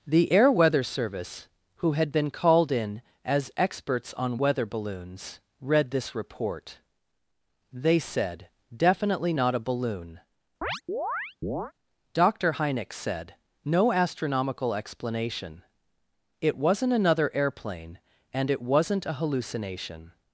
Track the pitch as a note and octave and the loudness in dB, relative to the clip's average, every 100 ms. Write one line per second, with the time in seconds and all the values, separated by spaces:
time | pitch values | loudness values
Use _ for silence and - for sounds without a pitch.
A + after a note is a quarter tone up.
0 | - D#3+ - F#3 C4 G#3 E3 D3 B2 - | 2 2 6 6 6 6 4 4 0 -2
1 | A2 F#2+ F2+ - - _ _ _ E3+ D3 | -2 -4 -8 -12 -18 _ _ _ 0 0
2 | D#3 D3+ D3 - E3+ E3 D3 B2+ G#2 G#2 | 0 0 -2 2 4 6 4 0 -2 -8
3 | _ _ - C#3+ C3+ - F#3 - - B2 | _ _ -2 -2 -2 -2 -2 -2 -4 -4
4 | - - B2+ A#2+ C#3 C3+ A2 A2+ G#2 F#2 | -4 -4 -4 0 0 0 -2 -4 -4 -6
5 | F2+ F#2 - - _ _ C3 D3+ C3+ C3 | -10 -12 -14 -16 _ _ 2 2 2 -2
6 | - A#2 G2+ - A2 E2 - - _ _ | -4 -8 -8 -4 -4 -4 -12 -20 _ _
7 | _ _ _ _ _ _ _ B2+ D3 E3+ | _ _ _ _ _ _ _ -2 2 2
8 | - C3 F#2+ E2+ - _ _ A#2 E3+ F#3+ | 2 -2 -2 -4 -16 _ _ 2 2 4
9 | G#3 F#3+ E3+ D#3 B2+ B2 A#2 B2 A#2+ G2 | 0 0 0 2 2 2 -2 -2 -2 -4
10 | E2+ E2 _ _ _ _ A#4 - - A4 | -8 -14 _ _ _ _ -6 -6 -6 -6
11 | G5+ C6 - _ - E4 E4+ _ _ _ | -4 -6 -8 _ -6 -6 -8 _ _ _
12 | _ E3 F3+ - F3 D3+ D3+ B2+ G2 - | _ 2 2 2 -2 0 -2 -2 -6 -6
13 | - E2+ E2+ - _ _ C#3+ E3+ A#3 F#3 | -6 -6 -8 -18 _ _ -2 2 4 2
14 | F3+ - D3+ C3+ C3+ B2+ B2 G#2 - - | 0 0 -2 0 -2 -2 -2 -2 -6 -8
15 | A#2+ A2+ A#2 - F2+ D#2+ _ _ _ _ | -4 -2 -4 -6 -10 -14 _ _ _ _
16 | _ _ _ _ D#3+ B2+ D3 G3+ B3+ A#3+ | _ _ _ _ -2 2 0 2 2 2
17 | F#3 D#3+ D3 C#3 C#3+ - G#2+ F2 E2 F2 | 2 2 2 0 -2 -2 -10 -8 -10 -16
18 | _ _ _ C3 C3+ C#3 A#2+ C#3+ E3+ G3 | _ _ _ -2 0 0 2 2 2 -2
19 | - C3 D#3 C3 A#2 A#2 G2+ F#2 - E2 | -4 -4 -2 -2 -2 -6 -6 -8 -10 -12
20 | D#2+ _ _ | -16 _ _